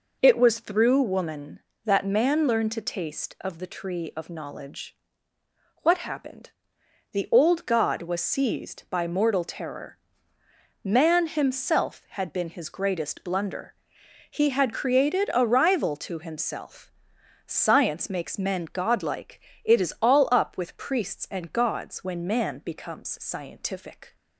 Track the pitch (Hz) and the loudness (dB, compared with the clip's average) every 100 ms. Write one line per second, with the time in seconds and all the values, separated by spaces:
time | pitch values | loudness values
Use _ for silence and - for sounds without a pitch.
0 | _ _ 269 - 240 220 - 202 233 269 | _ _ 6 8 4 4 -4 2 4 4
1 | 233 185 165 151 147 175 _ _ - 196 | 2 0 -2 -6 -12 -16 _ _ 0 2
2 | 196 202 254 302 294 220 220 226 - 208 | 2 0 2 2 2 2 0 -4 -6 -6
3 | 160 - - - 190 165 180 - 190 175 | -6 -8 -14 -8 -8 -8 -10 -8 -4 -4
4 | 165 - 160 165 143 - 139 156 - _ | -4 -6 -8 -10 -8 -10 -12 -12 -14 _
5 | _ _ _ _ _ _ _ _ 311 370 | _ _ _ _ _ _ _ _ 0 2
6 | 208 - - - - _ _ _ _ _ | -2 -10 -10 -16 -20 _ _ _ _ _
7 | _ 202 - 240 320 330 - 233 170 131 | _ -4 4 6 6 2 0 2 2 0
8 | 165 175 - - 262 156 - - _ 180 | -4 -4 -2 0 0 0 -6 -16 _ -4
9 | 170 175 226 196 170 - 165 131 156 - | -2 0 2 0 -4 -8 -8 -8 -12 -16
10 | _ _ _ _ _ _ _ _ 190 226 | _ _ _ _ _ _ _ _ 2 4
11 | 320 349 330 311 277 254 - 311 131 - | 4 4 2 0 0 0 0 2 0 -6
12 | _ - 185 185 170 185 156 - 196 175 | _ -6 -4 -2 -4 -6 -10 -4 -2 -2
13 | 147 - 180 185 202 76 - _ _ _ | -4 -6 -4 -2 -2 -6 -12 _ _ _
14 | - - - - 294 247 262 - 262 254 | -20 -20 -12 0 0 2 0 0 2 2
15 | 285 370 403 247 233 247 320 370 185 147 | 4 0 0 2 4 4 4 2 0 -2
16 | - 165 165 156 - 127 73 - - _ | -6 -8 -8 -8 -6 -8 -10 -18 -20 _
17 | _ _ _ _ - - 214 254 214 147 | _ _ _ _ -8 -2 4 4 4 -2
18 | - 185 - - 190 185 165 - 202 233 | -4 -6 -4 -4 -2 -2 -4 -4 -2 0
19 | 160 - - - - - - 226 185 - | -2 -6 -10 -20 -20 -8 4 4 4 2
20 | 233 277 277 233 156 - 175 - - 262 | 4 6 6 2 2 -4 -8 -8 -4 -2
21 | - - - 190 170 - 240 139 76 - | -2 -8 -8 -8 -4 0 0 -2 -8 -8
22 | 185 175 175 240 175 135 - 156 - 160 | -6 -4 -2 0 -2 -4 -8 -8 -10 -10
23 | - - - 160 135 131 - 185 - - | -12 -10 -8 -8 -10 -12 -10 -8 -12 -18
24 | - _ _ | -20 _ _